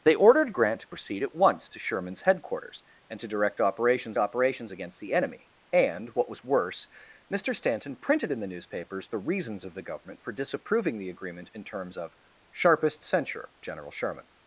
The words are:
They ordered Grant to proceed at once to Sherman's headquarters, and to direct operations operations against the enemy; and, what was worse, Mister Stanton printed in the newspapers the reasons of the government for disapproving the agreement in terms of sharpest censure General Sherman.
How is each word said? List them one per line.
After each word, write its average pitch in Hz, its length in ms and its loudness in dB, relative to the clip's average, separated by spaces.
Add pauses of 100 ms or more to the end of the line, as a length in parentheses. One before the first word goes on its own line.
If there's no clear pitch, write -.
They 156 120 8
ordered 262 380 8
Grant 113 280 2
to - 60 -18
proceed 107 340 -6
at 131 140 -4
once 165 340 4
to - 100 -12
Sherman's 92 440 -4
headquarters, - 600 -2 (260)
and 110 100 -10
to 117 80 -8
direct 104 340 0
operations 117 560 2
operations 120 540 0
against 90 300 -10
the 107 120 -6
enemy; 135 380 -2 (220)
and, 117 380 2
what 120 180 0
was - 160 -12
worse, 113 420 0 (420)
Mister 196 240 -2
Stanton 127 440 -2
printed 285 340 0
in 127 80 0
the 104 80 -4
newspapers 92 600 -8
the 113 100 -4
reasons 120 460 -4
of 90 100 -12
the 92 80 -10
government 82 400 -12
for - 80 -8
disapproving 139 680 -2
the 92 120 -6
agreement 90 440 -12
in 107 100 -12
terms 92 320 -8
of 85 180 -8 (380)
sharpest - 500 4
censure - 480 -2 (120)
General 76 280 -10
Sherman. 82 380 -6 (180)